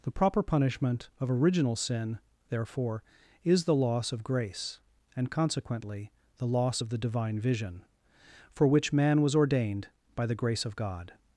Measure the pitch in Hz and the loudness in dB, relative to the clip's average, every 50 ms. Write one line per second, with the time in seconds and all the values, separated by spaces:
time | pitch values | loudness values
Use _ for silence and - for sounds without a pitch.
0 | - 135 - - 190 196 - 214 185 - 160 151 139 131 - - 139 123 123 120 | -8 -8 -2 2 0 2 2 0 0 2 2 2 2 0 0 -2 -2 -2 -2 -4
1 | - - _ _ 135 127 127 123 143 180 180 180 143 123 113 - - - 123 113 | -6 -16 _ _ -4 -2 0 2 4 4 4 4 2 0 0 -2 -4 -4 -4 -4
2 | 113 110 113 - _ _ _ _ _ _ 120 113 113 - - 139 127 117 110 110 | -4 -6 -8 -8 _ _ _ _ _ _ -4 -4 -4 -4 -4 -4 -4 -4 -4 -6
3 | _ _ _ _ _ _ _ _ _ 170 180 185 165 175 156 135 131 120 117 120 | _ _ _ _ _ _ _ _ _ 4 4 4 4 2 2 2 2 2 0 0
4 | 113 - 127 113 110 - 131 127 117 98 90 - - - - - _ _ _ _ | -2 -4 -6 -8 -4 -2 -2 -2 -2 -4 -8 -10 -12 -12 -12 -14 _ _ _ _
5 | _ _ _ 131 123 123 - 160 160 156 - - - - 123 113 104 104 104 101 | _ _ _ -4 -4 -2 0 0 0 0 0 -4 -4 -6 -8 -6 -6 -10 -10 -10
6 | 104 107 _ _ _ _ _ _ 127 120 123 123 123 127 120 - 131 110 123 113 | -12 -14 _ _ _ _ _ _ -2 0 0 2 0 0 -2 -4 -4 -4 -4 -4
7 | 117 120 110 120 113 110 107 107 104 127 127 107 110 92 87 87 - _ _ _ | -4 -2 -2 -2 -2 -2 -2 -2 0 0 0 0 -4 -8 -10 -12 -16 _ _ _
8 | _ _ _ _ - - - - - _ _ - 156 135 143 151 147 - - 143 | _ _ _ _ -20 -20 -20 -20 -20 _ _ 2 4 6 6 4 4 4 2 4
9 | 143 147 147 151 147 143 143 156 147 135 139 127 117 104 101 101 98 - _ _ | 4 6 4 4 4 4 4 4 4 4 2 0 0 0 -2 -4 -6 -10 _ _
10 | _ _ _ - 120 117 120 104 127 117 117 - - 117 104 - 113 101 92 87 | _ _ _ -4 -2 -2 0 0 0 0 0 -2 -4 -8 -6 -6 -6 -6 -6 -8
11 | 87 87 - _ _ _ _ | -12 -14 -18 _ _ _ _